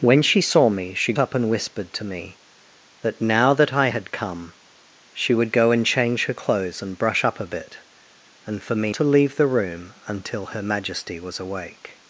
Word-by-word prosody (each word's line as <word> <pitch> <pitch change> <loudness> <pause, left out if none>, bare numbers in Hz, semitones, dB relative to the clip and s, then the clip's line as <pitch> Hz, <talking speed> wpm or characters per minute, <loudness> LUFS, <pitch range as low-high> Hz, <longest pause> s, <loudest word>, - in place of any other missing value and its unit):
When 125 +5 +6
she 200 - +5
saw 120 - +5
me 95 -2 -5
she - - +1
up 135 -3 +1
and 120 -4 0
whispered 105 -4 -3
to 105 - -5
me, 90 -4 -10 0.6
that - - -3
now 115 +5 +4
that 145 -2 +3
I 140 -2 +4
had 115 -6 -3
come, 85 -5 -8 0.6
she 125 - +1
would 115 -1 +1
go 115 -1 +5
and 115 -1 +2
change 120 0 +2
her - - -3
clothes 95 -4 -3
and 95 -2 -8
brush - - +1
up - - 0
a - - -7
bit, - - -10 0.7
and 105 -2 -7
for 115 - -4
me 110 -1 -1
to 155 - 0
leave 140 -1 +4
the 150 - +4
room 90 -8 -2
until 100 0 -7
Her 110 -2 -8
Majesty 95 -4 -4
was 90 +1 -9
awake. 95 -2 -10
110 Hz, 200 wpm, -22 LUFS, 95-120 Hz, 0.7 s, When